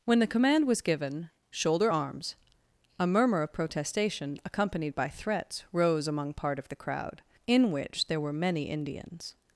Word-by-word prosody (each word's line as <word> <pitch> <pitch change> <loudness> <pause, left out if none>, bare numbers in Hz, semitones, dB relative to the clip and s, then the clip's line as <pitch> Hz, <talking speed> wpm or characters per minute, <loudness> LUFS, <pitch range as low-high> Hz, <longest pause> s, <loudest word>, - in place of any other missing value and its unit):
When 235 0 +6
the 225 - +5
command 270 +8 +5
was 235 -5 +2
given: 155 0 -2 0.2
"Shoulder 170 +8 +2
arms!" - - -2 0.6
a 180 - +2
murmur 205 -1 +4
of 150 0 -4
protestation, 160 -1 -2
accompanied 175 -8 -2
by 130 - -1
threats, 210 +6 -4
rose 165 -3 +3
among 145 -1 -3
part 145 -1 -3
of 140 - -12
the - - -9
crowd, - - -7 0.2
in 245 -1 +6
which 140 -3 -1
there 160 -2 -1
were 145 0 -3
many 160 -1 -1
Indians. 150 +3 -8
165 Hz, 165 wpm, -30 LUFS, 150-210 Hz, 0.6 s, When